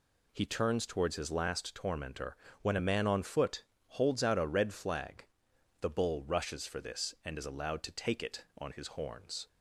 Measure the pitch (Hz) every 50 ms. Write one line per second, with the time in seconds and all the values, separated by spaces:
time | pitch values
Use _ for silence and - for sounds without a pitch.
0 | _ _ _ _ _ _ _ - 101 - - - 113 113 117 117 - - - 98
1 | 87 82 - - 76 76 80 82 82 87 87 - - - - - - 98 87 76
2 | 69 65 - - 65 64 - _ - - - _ - 104 101 95 90 95 98 104
3 | 104 104 101 95 95 - - 156 135 - - - - _ _ _ _ _ - -
4 | 123 143 139 120 127 117 110 95 82 76 78 98 107 107 101 - - 98 85 71
5 | 69 - - - - _ _ _ _ _ _ _ _ _ _ _ - 85 80 -
6 | 113 85 80 73 67 69 85 85 - - - - - - - 67 - 62 58 -
7 | - - - _ _ - 80 73 67 71 69 69 73 78 78 78 - - - -
8 | - - - - - - - - - _ _ - 71 69 65 - 69 - - -
9 | 78 67 58 57 50 - - - - _ _ _